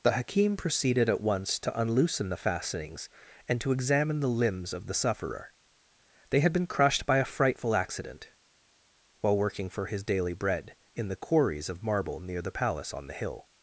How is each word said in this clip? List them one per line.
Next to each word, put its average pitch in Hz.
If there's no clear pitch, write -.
"The 120
Hakim 202
proceeded 127
at 101
once 101
to -
unloosen 117
the 90
fastenings, 82
and 120
to 135
examine 143
the 143
limbs 107
of 90
the 92
sufferer. 73
They 135
had 160
been 180
crushed -
by 135
a 131
frightful 127
accident, -
while 104
working 101
for 98
his 101
daily 90
bread, 95
in 107
the 95
quarries 95
of 90
marble 98
near 90
the 92
palace 90
on 69
the 71
hill. 78